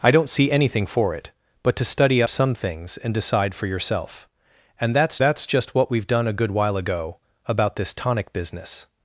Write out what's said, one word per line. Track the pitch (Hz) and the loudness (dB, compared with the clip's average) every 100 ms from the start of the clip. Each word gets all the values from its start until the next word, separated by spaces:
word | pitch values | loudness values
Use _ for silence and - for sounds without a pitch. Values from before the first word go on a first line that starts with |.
I | 123 | 6
don't | 156 151 | 4 2
see | - 139 | 2 2
anything | 143 139 110 | 4 2 0
for | 98 - 101 | -2 0 0
it | 80 - _ _ _ | -2 -12 _ _ _
but | 123 | -2
to | - | 0
study | 123 - 139 127 117 | -2 2 4 4 2
some | - 135 | 2 0
things | 120 98 80 85 - | 0 -4 -6 -8 -6
and | 117 | -4
decide | 107 - 107 98 | -2 0 2 0
for | - 101 | -2 -4
yourself; | 95 - 98 - - - _ _ _ _ _ | -2 -2 -2 -6 -16 -20 _ _ _ _ _
and | 117 | 0
that's | 123 156 - | 2 0 2
that's | 135 151 - | 2 2 0
just | 135 - | -2 0
what | 131 123 | 0 0
we've | 117 101 | 0 0
done | 117 117 | 0 0
a | |
good | 104 110 | 0 0
while | 101 104 98 | 0 0 -2
ago | 92 87 80 - _ _ - | -2 -4 -6 -12 _ _ -4
about | 113 104 - | 0 0 -2
this | 98 | -6
tonic | - 123 117 - | -4 -2 -4 -4
business. | 95 87 90 80 - - _ | -6 -6 -8 -8 -10 -10 _